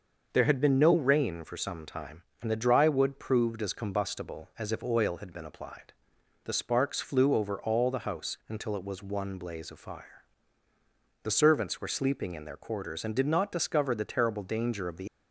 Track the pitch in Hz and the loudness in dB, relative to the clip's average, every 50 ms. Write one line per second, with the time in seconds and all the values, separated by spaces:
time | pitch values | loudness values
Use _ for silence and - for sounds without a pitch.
0 | _ _ _ _ _ _ - 127 117 135 147 127 139 143 135 131 147 165 180 170 | _ _ _ _ _ _ 4 4 6 6 4 4 4 4 6 6 6 6 6 6
1 | 135 131 139 156 135 98 85 82 82 - 90 - - - 87 82 78 - - 82 | 4 4 4 4 2 0 -2 -6 -8 -8 -8 -6 -6 -6 -6 -6 -10 -8 -8 -8
2 | 76 71 71 - _ _ _ _ - 110 110 110 113 123 120 135 151 160 147 131 | -8 -8 -12 -16 _ _ _ _ -2 -2 -2 2 4 4 6 6 6 6 6 4
3 | 135 139 135 - - - 135 123 120 117 113 107 110 95 - - 110 104 95 104 | 2 2 0 -8 0 2 4 4 4 2 0 -2 -4 -4 -2 -4 -4 0 0 0
4 | 101 - - - 95 - 76 78 80 - _ - 113 101 107 101 110 123 117 117 | 0 0 -4 -8 -8 -8 -8 -10 -12 -14 _ -8 -4 -4 -4 -4 -2 0 2 2
5 | 110 95 87 85 104 92 85 87 80 76 - - - 71 64 - - - _ _ | 2 2 -2 -4 -8 -10 -10 -10 -10 -10 -10 -10 -12 -12 -12 -16 -18 -20 _ _
6 | _ _ _ _ _ _ _ _ _ - 92 - - - 120 123 139 139 - - | _ _ _ _ _ _ _ _ _ -4 -4 -4 -2 0 2 2 2 0 -2 -8
7 | - - 143 131 131 143 139 113 104 101 101 95 - 113 110 117 123 127 127 117 | -8 0 2 4 4 4 4 2 0 -2 -4 -4 -2 0 0 2 2 0 -2 -2
8 | - 107 90 78 - - - _ _ - 110 107 - 110 104 98 92 98 98 - | -4 -4 -6 -4 -6 -10 -10 _ _ -8 -8 -6 -4 -4 -4 -4 -4 -6 -8 -8
9 | 101 95 101 101 98 98 95 92 87 87 85 82 80 - 82 - - 92 90 78 | -6 -4 -4 -2 -2 -4 -6 -6 -6 -6 -6 -6 -8 -10 -14 -14 -12 -12 -12 -12
10 | - - - - _ _ _ _ _ _ _ _ _ _ _ _ _ _ _ _ | -12 -18 -20 -20 _ _ _ _ _ _ _ _ _ _ _ _ _ _ _ _
11 | _ _ _ _ _ 110 104 - 147 156 156 123 101 90 - - - - - - | _ _ _ _ _ -2 0 4 4 4 4 2 0 -6 -6 -8 -6 -8 -4 -2
12 | 131 135 139 - 110 90 87 80 76 76 71 - - - 113 101 92 85 80 82 | 0 -2 -2 -2 -4 -6 -6 -8 -8 -10 -12 -12 -8 -6 -6 -6 -4 -6 -8 -6
13 | - 110 107 123 135 143 160 170 202 - - 170 - - - 151 143 135 120 107 | -6 -2 0 0 0 2 2 0 0 -2 -4 -6 -4 0 0 0 2 0 0 -2
14 | 107 - - 135 120 117 104 104 98 95 113 110 117 120 113 101 92 87 82 80 | -2 -4 0 0 0 0 0 -4 -4 -2 -2 0 0 0 -2 -2 -4 -6 -6 -6
15 | 87 - _ _ _ _ | -10 -10 _ _ _ _